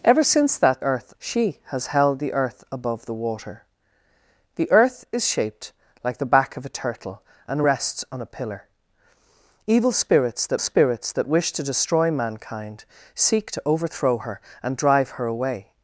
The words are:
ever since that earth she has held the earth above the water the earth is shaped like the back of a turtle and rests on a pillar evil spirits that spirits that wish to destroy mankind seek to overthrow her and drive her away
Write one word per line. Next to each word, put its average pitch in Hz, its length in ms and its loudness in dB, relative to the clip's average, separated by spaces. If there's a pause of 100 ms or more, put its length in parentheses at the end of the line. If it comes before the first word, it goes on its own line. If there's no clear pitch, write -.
ever 285 200 6
since 294 340 2
that 131 260 2
earth 131 340 -2
she 226 480 -4
has 131 220 -6
held 143 320 2
the 143 140 -4
earth 131 380 -2
above 120 340 -6
the 117 80 -6
water 110 520 -6 (880)
the - 160 -2
earth 240 400 4
is 240 160 -2
shaped - 460 -4 (300)
like 123 140 -4
the 139 80 -2
back 135 320 4
of 131 80 -10
a 135 40 -10
turtle - 520 -8 (260)
and 147 180 -2
rests - 480 -2
on 127 100 -10
a 113 40 -8
pillar 110 420 -10 (1000)
evil 233 240 4
spirits 131 560 2
that 131 140 -2
spirits - 560 2
that 127 140 -2
wish 160 260 0
to 156 100 -6
destroy 160 480 0
mankind 110 760 -6 (300)
seek - 380 0
to - 120 -8
overthrow 151 540 0
her 110 220 -8 (220)
and 131 140 -4
drive 139 340 2
her 123 160 -6
away 117 420 -4 (160)